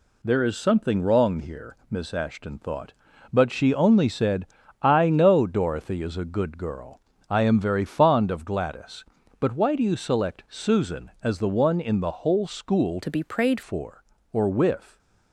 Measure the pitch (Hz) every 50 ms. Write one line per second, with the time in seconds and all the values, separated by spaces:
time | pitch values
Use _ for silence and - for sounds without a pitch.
0 | _ _ _ _ - 107 120 135 127 117 110 - - 185 226 214 - 131 107 95
1 | 90 98 110 123 123 104 90 80 76 82 80 71 - - - _ _ _ 107 92
2 | 80 - - 87 80 73 - - - 82 71 71 - - 78 - - - _ _
3 | _ _ _ _ - - - 123 131 123 - - 139 131 135 139 160 208 226 202
4 | 160 113 - - 117 104 98 95 92 _ _ _ _ - _ _ - 135 147 156
5 | 170 165 156 151 165 190 196 160 117 92 85 104 90 85 78 78 - - 98 87
6 | 82 85 80 92 90 82 85 104 95 82 80 82 90 82 69 65 62 64 - _
7 | _ _ _ _ _ _ 101 107 110 113 113 107 92 104 101 98 101 - - -
8 | 147 165 147 120 107 90 92 82 82 104 101 98 90 78 67 65 - - - -
9 | - _ _ _ _ _ _ _ - 127 117 147 202 277 302 277 240 202 175 -
10 | - - 131 117 104 92 - - - _ - - - - 220 208 - 87 85 64
11 | 62 - _ _ - 120 104 87 110 98 98 110 135 156 170 175 156 117 107 98
12 | 90 85 - - - 156 180 208 202 170 - - - - 196 190 135 87 85 92
13 | - - 151 156 160 _ - - 233 254 262 220 - - - 82 67 - - -
14 | _ _ _ _ _ _ - 117 107 98 95 110 170 180 - - - - _ _
15 | _ _ _ _ _ _